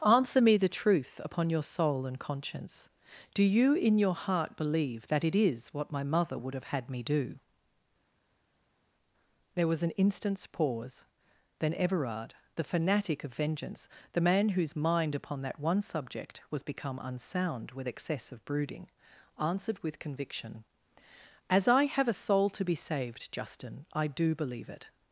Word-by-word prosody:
"Answer 250 +4 +7
me 225 -3 +9
the 190 -2 +3
truth 180 -6 +2
upon 165 -1 -1
your 160 -1 +2
soul 145 -4 0
and 130 0 -7
conscience: 140 -1 -7 0.5
Do 200 - +5
you 235 +8 +6
in 220 -10 +5
your 195 -3 +4
heart 175 -2 -1
believe 150 -7 -1
that 150 0 +2
it 165 +2 +2
is 175 - +2
what 150 +1 -4
my 140 -2 -2
mother 160 +4 0
would 130 +2 -6
have 130 - -8
had 130 -3 -2
me 125 -2 -5
do?" 145 0 -1 2.2
There 170 -1 +3
was 165 +1 0
an 170 - +2
instant's 195 +1 +1
pause. 130 -5 -3 0.5
Then 155 +1 0
Everard, 140 - -1 0.2
the 165 - -1
fanatic 175 0 +1
of 130 - -8
vengeance, 150 0 -3 0.2
the 175 - +1
man 195 +5 +5
whose 175 -4 0
mind 160 -1 +2
upon 140 -1 -7
that 135 +1 -6
one 165 +7 +2
subject 155 -10 -6
was 145 -2 -3
become 140 -2 -6
unsound 130 +2 -4
with 130 -1 -6
excess 145 +4 -5
of 120 -4 -15
brooding, 145 0 -4 0.5
answered 190 +6 -2
with 155 -1 -5
conviction: 130 -6 -7 0.9
"As 190 +1 +5
I 265 +4 +7
have 275 -1 +1
a 235 - +3
soul 200 0 +3
to 195 0 -3
be 175 -2 +1
saved, 130 -6 -5
Justin, 140 +5 -8
I 155 0 +1
do 160 +2 +1
believe 125 -7 -5
it. - - -13
155 Hz, 160 wpm, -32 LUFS, 140-190 Hz, 2.2 s, me